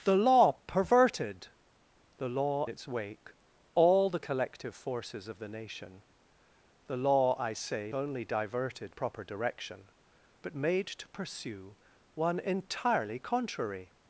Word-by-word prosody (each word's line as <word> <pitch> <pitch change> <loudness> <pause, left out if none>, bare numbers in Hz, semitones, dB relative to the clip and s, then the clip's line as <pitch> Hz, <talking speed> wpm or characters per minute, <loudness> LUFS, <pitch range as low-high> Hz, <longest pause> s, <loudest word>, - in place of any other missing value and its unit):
The 195 - +5
law 255 +6 +7
perverted! 190 - +3 0.7
The 130 - -4
law 140 +3 -1
its - - -10
wake, 110 -5 -7 0.4
all 185 +3 +7
the 175 - -3
collective 130 -5 -4
forces 120 -4 -7
of 110 - -11
the 110 -2 -10
nation 105 -3 -12 0.8
the 130 - -4
law, 130 -1 +4
I 115 - -2
say, 105 0 -5
only 135 -3 -4
diverted 120 +4 -4
proper - - -6
direction, - - -6 0.5
but - - -8
made 170 +8 0
to - - -9
pursue 105 - -10 0.4
one 170 +3 0
entirely 190 - -1
contrary! 105 - -4
135 Hz, 125 wpm, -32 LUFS, 110-180 Hz, 0.8 s, law